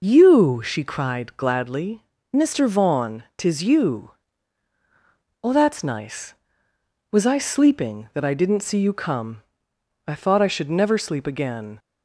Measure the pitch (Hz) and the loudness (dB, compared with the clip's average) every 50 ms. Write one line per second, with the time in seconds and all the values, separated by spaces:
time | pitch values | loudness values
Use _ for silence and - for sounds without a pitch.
0 | 185 196 240 302 370 381 339 247 185 139 123 117 110 - - 160 139 - - - | 0 6 8 8 10 10 10 8 6 4 2 -2 -6 -6 -6 -6 -6 -6 -6 -6
1 | 139 127 123 123 120 - _ - 135 127 127 127 123 120 127 143 170 196 226 220 | -4 -4 -4 -6 -8 -10 _ -4 -2 0 0 -2 -4 -4 -6 -6 -6 -6 -10 -12
2 | _ _ _ _ _ _ - 277 320 302 - - 277 240 190 202 196 180 151 127 | _ _ _ _ _ _ 0 0 0 0 0 0 0 0 2 2 2 2 2 0
3 | 120 110 110 110 - _ _ - - 180 160 139 175 226 294 320 247 165 120 104 | -2 -4 -8 -12 -16 _ _ -4 -2 -2 -2 -2 0 0 2 2 2 0 -2 -6
4 | - - _ _ _ _ _ _ _ _ _ _ _ _ _ _ _ _ _ _ | -10 -18 _ _ _ _ _ _ _ _ _ _ _ _ _ _ _ _ _ _
5 | _ _ _ _ _ _ _ _ - 240 262 294 294 294 294 - - 143 117 107 | _ _ _ _ _ _ _ _ -6 0 2 2 2 2 0 -4 -6 -6 -6 -6
6 | 104 110 - - - - _ _ _ _ _ _ _ _ _ _ _ _ _ _ | -10 -12 -14 -16 -16 -18 _ _ _ _ _ _ _ _ _ _ _ _ _ _
7 | _ _ - 208 202 240 277 285 277 - - - 285 285 285 - 147 113 104 107 | _ _ 0 2 2 2 -2 -2 -4 -4 0 4 4 4 4 2 -6 -8 -8 -12
8 | 107 - _ 147 139 143 143 139 180 185 208 202 202 - - 202 196 202 196 - | -16 -10 _ -4 -2 -2 0 0 0 0 0 -2 -2 -4 -2 0 0 -2 -2 -4
9 | - 175 143 120 110 113 113 110 _ _ _ _ _ _ _ _ _ _ _ _ | -6 -6 -4 -6 -6 -8 -12 -16 _ _ _ _ _ _ _ _ _ _ _ _
10 | _ - 147 - - 190 190 202 202 190 - - 156 139 165 180 208 208 220 208 | _ -12 -12 -4 0 0 2 2 2 0 -2 -6 -6 -4 0 -2 0 0 0 -4
11 | - - 160 143 131 151 135 139 143 127 120 113 107 107 107 107 _ _ _ _ | -2 -6 -8 -6 -6 -8 -6 -6 -6 -6 -6 -8 -12 -14 -16 -20 _ _ _ _